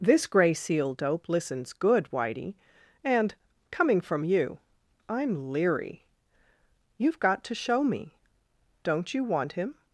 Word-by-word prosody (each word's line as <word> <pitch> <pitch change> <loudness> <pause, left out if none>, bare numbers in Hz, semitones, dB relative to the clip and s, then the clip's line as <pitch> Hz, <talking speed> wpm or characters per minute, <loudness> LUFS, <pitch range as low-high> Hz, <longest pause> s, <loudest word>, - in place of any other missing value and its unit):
"This 310 - +6
Gray 175 -4 +5
Seal 150 -4 -1
dope 150 +6 -3
listens 150 -7 -3
good, 225 +3 +3
Whitey; 120 - -4 0.5
and, 235 -7 +2 0.3
coming 290 - +3
from 155 -3 -3
you, 190 +4 +1 0.5
I'm 215 - -2
leery. 165 +5 -1 0.9
You've 305 +8 +1
got 190 0 +2
to 235 - -6
show 240 +4 +1
me." 275 - -2 0.7
"Don't 165 - -1
you 265 0 0
want 160 - -1
him?" 190 +11 -5
180 Hz, 135 wpm, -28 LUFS, 155-240 Hz, 0.9 s, This